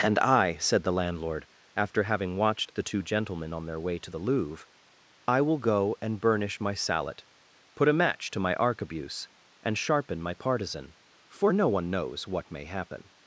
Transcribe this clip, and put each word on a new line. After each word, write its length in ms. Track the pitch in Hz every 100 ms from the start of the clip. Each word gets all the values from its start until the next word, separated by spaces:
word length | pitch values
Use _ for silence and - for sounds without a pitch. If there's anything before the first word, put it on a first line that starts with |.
"And 140 | 107 104
I," 400 | 123 131 95 82
said 240 | - 110
the 120 | 92
landlord, 520 | 90 87 85 80 78 - - -
after 280 | - 104 110
having 320 | 101 107 92
watched 380 | 92 107 110 -
the 80 | -
two 220 | - 104
gentlemen 500 | 87 107 104 87 80
on 140 | 82 82
their 120 | 80
way 200 | 87 87
to 100 | -
the 140 | 82
Louvre, 480 | 101 135 76 80 - _ _ _ _ _ -
"I 160 | 127
will 160 | 147 156
go 380 | 113 104 98 117
and 200 | 110 107
burnish 400 | 113 107 101 -
my 120 | 101
sallet, 540 | 98 - 82 71 - - _ _ _ _
put 140 | - 147
a 100 | 156
match 320 | 170 - -
to 100 | 110
my 140 | 92
arquebuse, 760 | - 120 117 82 80 71 - - _ _ _
and 160 | 113 107
sharpen 460 | - 151 139 82
my 120 | 85
partisan, 600 | 90 127 123 95 78 67 - _ _ _
for 240 | - 202
no 160 | 196 165
one 220 | 98 87
knows 380 | 92 69 69 -
what 240 | 90 -
may 120 | 76
happen." 460 | 76 95 87 - - _